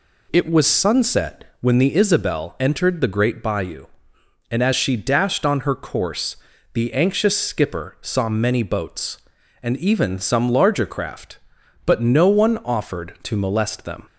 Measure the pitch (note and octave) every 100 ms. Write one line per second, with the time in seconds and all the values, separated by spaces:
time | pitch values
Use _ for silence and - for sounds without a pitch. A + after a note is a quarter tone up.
0 | _ _ _ F3 E3+ D#3+ D3+ - G3+ B3
1 | A#3 - D2+ - - _ B2 B2 C3 C#3
2 | G3+ D#3+ F#2 D#2+ E2+ - C3 D3 F3+ F3
3 | B2+ G2 A2 - A2 G#2 F#2 D2+ - -
4 | _ _ _ _ _ A#2 B2 B2+ - A#2
5 | G2 C#3+ F#3+ - D3 C#3+ C#3+ C3 - A#2+
6 | F2+ D2+ - - _ _ _ A2+ A#2 B2
7 | F3+ - G3+ - - - C#3+ E2+ E2 _
8 | - - A2+ A2 A#2+ B2+ G2+ G2+ D#2+ -
9 | - - _ _ _ _ A#2+ B2+ F3 G#3+
10 | G2+ F#2+ - A#2+ A#2+ B2 G3 G3+ G2+ -
11 | D#2+ - - - - _ _ _ - C3+
12 | A#2 C3+ F#3 G#3 A3 A#3 - A#2 - F2
13 | E2+ - - G#2 G2 G#2 G#2 - - E2
14 | -